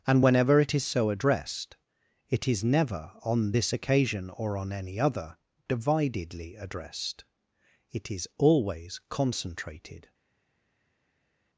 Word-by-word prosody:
And 130 0 +6
whenever 130 +2 +7
it 150 +1 +1
is 145 -1 +1
so 115 -7 +1
addressed, 135 +7 -1 0.5
it - - -2
is 115 -4 +1
never, 115 - +1
on 115 -2 0
this 110 -4 +1
occasion 115 -9 +1
or 105 +1 -5
on 95 0 -6
any 95 +1 -7
other, 85 - -1 0.3
dividedly 110 - -2
addressed; 95 -1 -7 0.7
it - - -8
is 90 - -6
always 100 - +2
concentrated. 95 - -5
115 Hz, 115 wpm, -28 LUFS, 95-135 Hz, 0.7 s, whenever